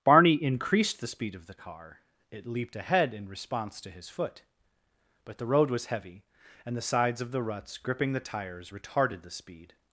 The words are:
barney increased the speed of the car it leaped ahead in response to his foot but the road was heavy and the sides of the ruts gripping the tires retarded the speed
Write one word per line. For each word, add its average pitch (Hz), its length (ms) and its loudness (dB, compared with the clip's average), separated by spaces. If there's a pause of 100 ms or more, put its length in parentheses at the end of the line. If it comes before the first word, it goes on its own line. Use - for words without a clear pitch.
barney 156 380 8
increased 156 580 0
the 120 80 -6
speed 107 280 -8
of 85 100 -18
the 98 80 -18
car 82 460 -16 (320)
it 107 160 -12
leaped 117 280 -6
ahead 135 380 2
in 104 140 -10
response 107 540 -8
to 95 100 -14
his 90 180 -16
foot - 340 -6 (840)
but 110 120 -14
the 123 80 -6
road 139 240 4
was 120 180 -2
heavy 95 360 -8 (420)
and 120 100 -6
the 117 60 -4
sides 120 400 0
of 120 100 -8
the 127 120 -2
ruts 104 340 -8
gripping 135 360 -2
the 131 60 -2
tires 92 520 -10
retarded 101 540 -2
the 87 80 -16
speed 85 440 -16 (180)